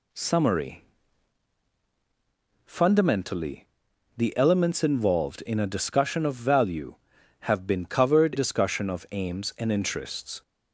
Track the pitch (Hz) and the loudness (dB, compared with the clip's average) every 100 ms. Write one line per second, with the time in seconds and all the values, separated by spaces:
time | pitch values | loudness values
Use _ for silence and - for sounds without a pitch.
0 | _ - - 170 139 85 67 - _ _ | _ -10 0 2 2 2 -4 -12 _ _
1 | _ _ _ _ _ _ _ _ _ _ | _ _ _ _ _ _ _ _ _ _
2 | _ _ _ _ _ _ _ - 175 208 | _ _ _ _ _ _ _ 0 4 4
3 | 180 101 90 90 78 65 _ _ _ _ | 4 0 -2 -6 -6 -8 _ _ _ _
4 | _ - 117 - 143 180 175 165 151 135 | _ -4 -2 4 4 4 2 0 0 2
5 | 107 87 73 - - 110 101 95 - 139 | 2 2 0 -6 -4 -2 -2 -4 0 0
6 | 139 170 156 123 117 139 107 82 67 - | 0 -2 -4 -2 2 2 2 -2 -8 -16
7 | _ _ _ _ - 104 95 92 85 - | _ _ _ _ -2 -2 0 -2 0 2
8 | 131 151 160 139 131 - 98 - 98 90 | 4 4 4 0 -2 0 0 0 -4 -4
9 | - 101 92 90 101 - 113 104 95 78 | -6 -6 -4 -4 -8 -4 -2 0 -2 -6
10 | 65 - - - _ _ _ | -8 -12 -12 -16 _ _ _